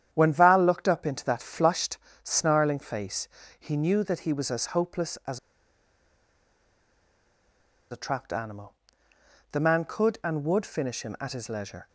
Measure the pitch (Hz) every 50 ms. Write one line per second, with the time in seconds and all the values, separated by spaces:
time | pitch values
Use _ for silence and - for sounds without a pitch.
0 | _ _ _ 160 160 160 143 147 175 180 185 190 180 175 175 - _ 196 170 -
1 | - 156 135 - - - 123 117 - - - - 165 165 175 - - - - _
2 | _ - - _ _ - - - - 160 151 151 151 147 143 139 - - - 107
3 | 101 92 - - - _ _ - - - - _ - - 151 147 151 170 196 208
4 | 208 - 180 - - 165 147 139 135 - 127 117 - - - 175 175 175 - -
5 | 170 - - - _ - 131 120 _ _ _ _ _ _ _ _ _ _ _ _
6 | _ _ _ _ _ _ _ _ _ _ _ _ _ _ _ _ _ _ _ _
7 | _ _ _ _ _ _ _ _ _ _ _ _ _ _ _ _ _ _ 123 -
8 | - - 139 123 _ - 85 110 113 110 107 101 101 101 _ _ _ _ _ _
9 | _ _ _ _ _ _ _ _ _ _ - 147 151 160 165 165 165 - - -
10 | 214 226 - - - 165 160 151 143 156 180 214 196 - - 160 139 127 113 -
11 | - 113 101 - 135 131 - 127 110 - 113 104 101 - - 90 - _